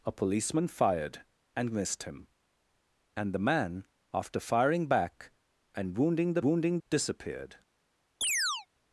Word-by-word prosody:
A - - -3
policeman 110 - +1
fired - - 0 0.3
and 120 0 -1
missed 100 -4 -2
him, - - -13 0.9
and 100 -2 -3
the 100 +1 -1
man, 95 - +1 0.3
after - - -3
firing 150 +8 +3
back 85 -11 0 0.4
and 95 -1 -5
wounding 165 +5 +3
the 175 - +2
wounding, 170 +3 +3
disappeared. 160 - -3
140 Hz, 115 wpm, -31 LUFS, 100-165 Hz, 0.9 s, firing